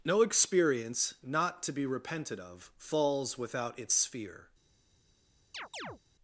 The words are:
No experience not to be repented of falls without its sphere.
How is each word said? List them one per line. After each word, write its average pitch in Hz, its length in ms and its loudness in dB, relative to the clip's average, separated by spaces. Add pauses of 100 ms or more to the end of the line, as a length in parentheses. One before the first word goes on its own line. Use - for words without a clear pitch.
No 196 200 4
experience 151 960 4
not 156 400 0
to - 100 -4
be 139 140 -2
repented 131 540 -4
of 90 360 -16
falls 143 640 0
without 120 400 -4
its 113 160 -4
sphere. - 580 -2 (1700)